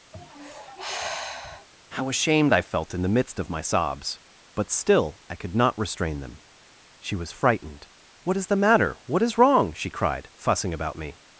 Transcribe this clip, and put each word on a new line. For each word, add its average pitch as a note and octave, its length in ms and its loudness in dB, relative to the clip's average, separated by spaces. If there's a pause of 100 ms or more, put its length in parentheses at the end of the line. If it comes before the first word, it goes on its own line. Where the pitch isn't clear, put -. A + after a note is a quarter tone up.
(1900)
How C3 160 -4
ashamed D3 440 4
I F2+ 100 6
felt E2 320 -4
in F2+ 80 0
the F#2 60 0
midst A#2 320 0
of E2 100 -6
my D#2+ 120 -4
sobs; D2 580 -2 (340)
but - 160 -2
still C3 580 2
I F2 60 -10
could F2+ 200 -8
not A#2+ 240 2
restrain D#2+ 420 -2
them. C2+ 220 -14 (560)
She - 160 -6
was E2+ 180 -6
frightened. D#2 540 0 (360)
"What F#3+ 140 0
is F#3+ 100 -4
the G3 100 2
matter? G3 500 4
What F3 160 0
is A#3 160 0
wrong?" A#3 340 6
she - 180 -8
cried, C#2 440 -2
fussing G2+ 380 0
about D#2 240 -4
me. D2+ 240 -10 (200)